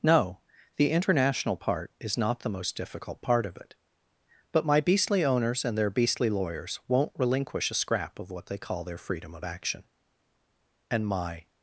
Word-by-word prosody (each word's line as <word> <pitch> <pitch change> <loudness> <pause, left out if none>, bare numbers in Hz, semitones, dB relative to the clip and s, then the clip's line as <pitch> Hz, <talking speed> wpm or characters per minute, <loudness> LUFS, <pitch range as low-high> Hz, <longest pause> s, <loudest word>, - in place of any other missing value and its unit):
No, 135 - +5 0.4
the 145 0 +5
international 160 -6 +3
part - - -3
is 105 -2 -2
not 120 +1 0
the 125 - -2
most 95 -3 -3
difficult - - -8
part 120 -2 +3
of 90 - -8
it. - - -17 0.8
But 160 -1 +3
my 150 0 +5
beastly 190 +2 +4
owners 125 -3 +2
and 115 -3 -2
their 105 -1 +3
beastly 120 +3 +2
lawyers 95 -6 -3
won't 130 +4 +3
relinquish 130 +1 0
a - - -3
scrap - - 0
of 90 - -10
what 90 -1 -9
they 100 - -5
call 85 -2 -5
their 85 -1 -8
freedom - - -7
of - - -9
action. - - -4 1.1
And 110 -2 0
my 85 -4 -4
120 Hz, 175 wpm, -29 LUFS, 95-140 Hz, 1.1 s, No